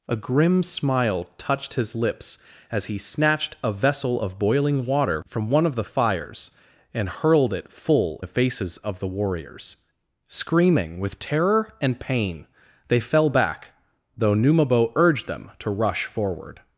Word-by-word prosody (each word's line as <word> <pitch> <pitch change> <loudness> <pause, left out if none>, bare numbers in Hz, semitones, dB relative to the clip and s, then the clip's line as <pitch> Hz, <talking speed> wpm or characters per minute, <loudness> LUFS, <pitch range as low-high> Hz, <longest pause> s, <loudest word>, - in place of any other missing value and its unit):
A 120 - -1
grim 155 - +3
smile 130 - +1
touched 140 0 -3
his 115 -4 -2
lips 115 0 -2 0.3
as - - -1
he 105 - -5
snatched 155 +8 +1
a 110 - +1
vessel 130 +3 0
of 95 -2 -6
boiling 140 +5 +2
water 140 +2 0
from 110 0 -4
one 155 +3 +5
of 160 -6 0
the 110 - -2
fires - - -2 0.4
and 115 -4 -2
hurled 150 - +3
it - - -7
full - - 0
the 90 - -8
faces 100 -3 -1
of 100 -3 -7
the 95 - -4
warriors. 95 -6 -5 0.5
Screaming 160 - +2
with 100 0 -5
terror 195 +9 +1
and 130 -3 0
pain 100 - -3 0.4
they 120 - +4
fell 155 +6 +3
back 130 -1 0 0.4
though 105 -2 +2
Numabo 125 -1 +4
urged 160 -7 +4
them - - -9
to - - -5
rush 105 -1 0
forward. 100 -6 -6
125 Hz, 155 wpm, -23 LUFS, 105-145 Hz, 0.5 s, one